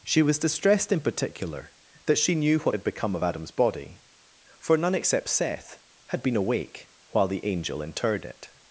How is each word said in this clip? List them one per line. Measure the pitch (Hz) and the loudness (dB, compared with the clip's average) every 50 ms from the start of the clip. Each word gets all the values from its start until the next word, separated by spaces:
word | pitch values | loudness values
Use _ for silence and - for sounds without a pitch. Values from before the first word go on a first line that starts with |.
| - | -4
She | - - 160 | 2 4 4
was | 156 143 147 147 | 4 4 2 2
distressed | - 156 - - - 196 208 196 - - | 0 -2 -2 2 4 4 4 4 4 0
in | 202 160 | 0 0
particular | 147 123 - - - - - - 98 82 76 69 - - - _ _ - - - _ | 0 -2 0 0 -4 -4 -4 -6 -8 -6 -6 -8 -10 -14 -20 _ _ -20 -20 -6 _
that | - 151 | 0 2
she | - - - 175 | 2 2 0 0
knew | 160 147 151 156 156 | 2 2 2 2 2
what | - 139 | 2 0
had | - 101 | -2 0
become | - 104 - - - 104 95 | -2 -4 -2 -2 -2 -2 0
of | 85 87 | 0 0
Adam's | 87 82 80 80 80 | 0 -2 -4 -10 -8
body, | - - 123 113 - - 71 80 87 - _ _ _ _ _ _ _ _ _ - - _ | 0 2 2 2 2 -4 -12 -12 -16 -20 _ _ _ _ _ _ _ _ _ -20 -20 _
for | - - 160 | 0 0 2
none | 156 165 180 190 | 2 2 0 0
except | 180 - - - 104 - - | 0 0 0 0 0 0 -2
Seth | - - 175 131 85 - - - - - _ _ _ _ _ | -2 -2 -2 -4 -4 -8 -10 -18 -20 -20 _ _ _ _ _
had | - - 131 - | -6 -6 -2 0
been | 135 120 | 0 0
awake | 107 95 104 123 98 76 - - - - _ _ _ _ _ | 2 2 2 0 -2 -2 -6 -12 -20 -20 _ _ _ _ _
while | - 110 98 | 2 2 2
the | 90 98 95 - | 2 0 -2 -2
angel | 104 95 87 80 - 67 76 | -2 -2 -2 -2 -4 -6 -6
interred | 76 80 82 - - 113 107 92 - | -6 -8 -6 -2 -2 0 -2 -2 -4
it. | 60 - _ - - - _ _ _ | -10 -14 _ -20 -20 -20 _ _ _